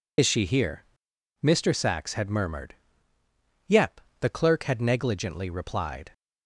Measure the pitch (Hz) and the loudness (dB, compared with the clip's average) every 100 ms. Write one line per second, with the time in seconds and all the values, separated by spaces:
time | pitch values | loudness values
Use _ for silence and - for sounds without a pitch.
0 | _ - 135 117 92 135 90 78 _ _ | _ 0 2 2 0 0 0 -6 _ _
1 | _ _ _ _ 139 170 190 143 113 82 | _ _ _ _ 2 2 2 0 -2 -2
2 | - - 101 104 90 76 67 - _ _ | -6 -6 -2 -2 -2 -6 -12 -20 _ _
3 | _ _ _ _ _ _ - 208 143 - | _ _ _ _ _ _ 2 4 4 -4
4 | _ _ 123 - 165 165 - 117 120 123 | _ _ -4 2 2 2 0 -2 0 0
5 | 131 95 101 87 92 87 - 104 80 67 | 0 -2 -4 -6 -6 -6 -4 -4 -4 -8
6 | - _ _ _ | -14 _ _ _